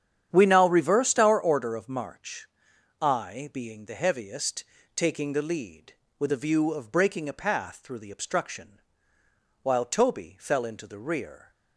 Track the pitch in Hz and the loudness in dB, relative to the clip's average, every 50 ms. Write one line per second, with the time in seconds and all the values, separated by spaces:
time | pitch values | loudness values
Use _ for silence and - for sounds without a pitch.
0 | _ _ _ _ _ _ - 180 202 196 190 185 185 180 175 175 139 151 190 233 | _ _ _ _ _ _ 6 6 8 8 8 6 6 6 4 2 4 4 2 2
1 | 262 - - - 220 214 220 202 - 170 147 135 117 117 113 110 101 - 131 127 | 2 2 2 4 4 4 4 4 2 0 0 0 0 -4 -6 -8 -8 -8 -8 -8
2 | 110 87 - _ _ - - - - _ _ _ _ _ _ _ _ _ _ _ | -8 -8 -14 _ _ -16 -16 -16 -18 _ _ _ _ _ _ _ _ _ _ _
3 | 160 147 131 117 104 90 98 123 147 143 - 135 120 113 110 107 107 101 110 107 | 0 0 0 0 -4 -10 -12 -14 -14 -10 -10 -10 -10 -10 -12 -16 -14 -14 -8 -2
4 | 151 185 160 127 104 98 107 143 - - - - - _ _ _ _ _ _ - | -2 -2 -2 -2 -8 -12 -10 -6 -6 -6 -6 -8 -16 _ _ _ _ _ _ -2
5 | 170 165 - - 147 143 139 147 147 156 170 160 120 92 80 78 _ - _ _ | -2 -2 -2 -2 -6 -2 -2 -4 -2 -2 -4 -6 -6 -10 -16 -20 _ -20 _ _
6 | _ _ _ _ 143 139 143 120 127 156 160 156 156 160 156 151 120 107 - 170 | _ _ _ _ -2 -2 -2 -2 0 0 2 2 2 0 -2 -6 -10 -2 2 2
7 | 190 196 - 170 156 143 135 - - 202 202 131 95 87 - - _ - 131 113 | 2 2 0 -6 -10 -10 -12 -6 -4 -2 -2 -2 -4 -8 -14 -20 _ -12 -12 -12
8 | 107 101 98 - - - - 175 - - - - 87 - 101 _ _ _ _ _ | -12 -14 -12 -12 -8 -2 -2 -4 -2 -4 -14 -16 -16 -20 _ _ _ _ _ _
9 | _ _ _ _ _ _ _ _ _ _ _ _ _ 135 127 123 - - - - | _ _ _ _ _ _ _ _ _ _ _ _ _ 0 0 0 0 -2 2 4
10 | 240 262 - 110 87 82 95 _ - - 147 135 120 117 110 104 - 101 104 101 | 4 2 2 -4 -14 -14 -20 _ -4 -2 0 0 0 -4 -10 -12 -16 -16 -16 -12
11 | 113 147 170 139 98 76 69 - - _ _ _ _ _ _ | -6 -4 -4 -4 -4 -8 -14 -20 -20 _ _ _ _ _ _